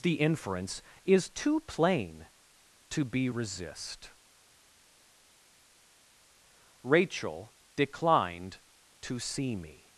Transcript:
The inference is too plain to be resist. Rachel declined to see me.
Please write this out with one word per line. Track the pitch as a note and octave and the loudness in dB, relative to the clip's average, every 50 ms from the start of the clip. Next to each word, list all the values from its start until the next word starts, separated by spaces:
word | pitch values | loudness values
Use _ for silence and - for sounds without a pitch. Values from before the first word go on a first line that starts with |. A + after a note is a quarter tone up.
The | - F3+ D#3+ | 2 0 2
inference | - D3+ D#3 E3 - - G2+ F#2+ F2+ F#2+ F#2+ - - - - - - - | 4 2 2 2 0 -2 -6 -4 -4 -6 -8 -10 -12 -14 -18 -20 -8 4
is | - G3 F#3+ - - | 4 4 6 4 0
too | - - - D4 D4+ D#4+ | -10 -2 0 0 0 0
plain | - - - - D#3 F3+ F#3+ C#3+ G2 E2+ D#2+ D#2 D#2+ - - - _ _ _ _ _ _ _ _ _ _ | -2 -6 0 2 4 4 4 2 -2 -6 -10 -16 -18 -20 -20 -20 _ _ _ _ _ _ _ _ _ _
to | - D#3+ C#3+ | -4 -4 -4
be | A#2 A#2 C3 C3 | -2 0 -2 -2
resist. | B2+ A#2 A#2 A#2 G#2 F#2+ F#2+ F2+ D#2 D2+ - - - - - - - - - _ _ _ _ _ _ _ _ _ _ _ _ _ _ _ _ _ _ _ _ _ _ _ _ _ _ _ _ _ _ _ _ _ _ _ _ _ _ _ _ _ _ _ _ _ _ _ _ _ _ _ _ | 0 -2 -4 -6 -6 -8 -10 -10 -12 -12 -12 -12 -12 -14 -14 -16 -20 -20 -20 _ _ _ _ _ _ _ _ _ _ _ _ _ _ _ _ _ _ _ _ _ _ _ _ _ _ _ _ _ _ _ _ _ _ _ _ _ _ _ _ _ _ _ _ _ _ _ _ _ _ _ _
Rachel | - B2 C#3+ E3+ F#3+ - - - - F#2 D#2 E2 G2+ - _ _ _ _ _ | 2 6 6 6 6 4 -2 -6 -6 -6 -8 -8 -12 -14 _ _ _ _ _
declined | - C#3+ - - - D#3+ E3+ D#3+ C#3 G2 F2+ E2+ E2+ F2+ F#2+ - - _ _ _ _ _ _ _ _ | 0 0 0 0 0 4 6 6 6 4 2 -4 -8 -10 -12 -12 -14 _ _ _ _ _ _ _ _
to | - - C3 A#2+ | -8 -8 -6 -6
see | - - - - C#3 C3 A2+ | -6 -6 -6 -4 -4 -4 -4
me. | F#2+ E2 D#2 - - - _ _ | -6 -8 -12 -16 -20 -20 _ _